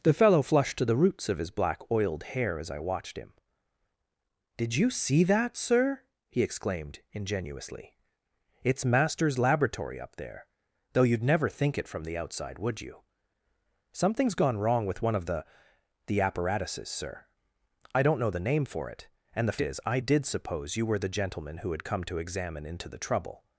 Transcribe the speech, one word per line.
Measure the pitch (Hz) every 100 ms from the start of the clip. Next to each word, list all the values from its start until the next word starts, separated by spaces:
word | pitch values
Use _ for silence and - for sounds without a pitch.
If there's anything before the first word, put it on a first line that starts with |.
The | 165
fellow | 151 220 170
flushed | - 151 135 -
to |
the | 117
roots | 117 190 - -
of | 82
his | 85
black | - 90 - -
oiled | 113 98 78
hair | - 131 110 80
as | 80
I | 73
watched | 85 90 - -
him. | 50 _ _ _ _ _ _ _ _ _ _ _ _ -
"Did | 117
you | 117 247
see | - - 143
that, | 175 208 240
sir?" | - - 240 269 277 _ _ _
he | -
exclaimed, | 101 - 107 87 73 - _
ingenuously. | 104 98 101 80 69 - - - _ _ _ _ _ _ _
"It's | 127 131
master's | 127 127 156 - 156 123
laboratory | 123 151 127 - 67 64
up | 62
there, | - 64 50 - _ _ _ _
though | 127
you'd | 127 117
never | 120 165 143
think | - 143 -
it | -
from | 87
the | 80 82
outside, | 80 - 69 67
would | 110 113
you? | 64 - _ _ _ _ _ _ _ _ _
Something's | - 180 226 262
gone | 175 147 107
wrong | 107 120 101
with | -
one | 113
of | 107 87
the | 82 - _ _ _ _ _ -
the | 101
apparatuses, | 95 90 87 104 90 - 53
sir | - 76 - _ _ _ _ _ _ -
I | 131
don't | 135 143
know | 113
the | 87 95
name | 151
for | 135 80 64
it | 57 - _ _
and | - 113
the | -
is | 147 -
I | - 127
did | 123 147
suppose | 139 101 - 82 71 110
you |
were | 113 104
the | 95
gentleman | 95 95 - 76 82
who | 95
had | 78
come | - 101
to | 87 87
examine | 85 92 90 76
into | 76 87 78
the | -
trouble. | - 113 60 - _